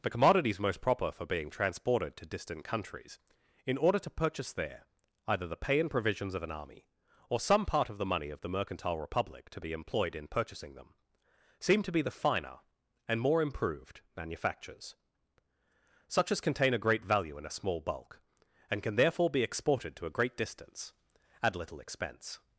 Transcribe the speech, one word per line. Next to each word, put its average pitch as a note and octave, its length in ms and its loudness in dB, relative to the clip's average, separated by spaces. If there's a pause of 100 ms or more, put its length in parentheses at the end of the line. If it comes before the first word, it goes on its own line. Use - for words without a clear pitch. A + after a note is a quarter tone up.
The A2+ 60 0
commodities B2+ 520 6
most G2 200 2
proper G#2 320 2
for F2 140 -8
being D#2 240 -2
transported F#2+ 680 0
to - 100 -14
distant E2 380 -8
countries, - 560 -8 (460)
in C3 120 -2
order F#3 220 4
to E3 100 -8
purchase - 440 -4
there D2 320 -6 (420)
either F#2+ 180 0
the E2 120 -6
pay C#3 220 2
and D#3+ 100 0
provisions G2+ 440 0
of E2 100 -2
an D#2+ 80 -8
army, D2+ 360 -12 (400)
or A#2+ 120 0
some G3+ 260 2
part C#3+ 240 0
of G2+ 80 -12
the G2 80 0
money E2 240 -2
of E2+ 100 -10
the F2 100 -8
mercantile F#2 480 -2
republic D2+ 520 -4
to - 100 -12
be D#2+ 140 -6
employed E2 420 -2
in D2+ 120 -8
purchasing - 460 -4
them, C2 200 -20 (680)
seem G#3 240 4
to F3+ 80 -4
be E3 100 4
the C3 100 -2
finer D2+ 480 0 (480)
and A2+ 120 0
more D3+ 220 4
improved F#2 580 -4 (160)
manufactures; - 800 -6 (1120)
such - 240 0
as G3 80 0
contain C3+ 340 4
a G#2 100 0
great A2 200 4
value F#2 340 2
in D2 80 -10
a - 120 -8
small F2 240 0
bulk, C#2 400 -6 (480)
and G#2 120 -2
can G#2+ 140 -2
therefore D#3+ 340 4
be C3+ 140 2
exported A#2+ 540 0
to E2+ 80 -6
a D2+ 100 -6
great B2 220 0
distance - 560 -8 (480)
at F#2+ 160 0
little E2 240 -8
expense. - 580 -10 (180)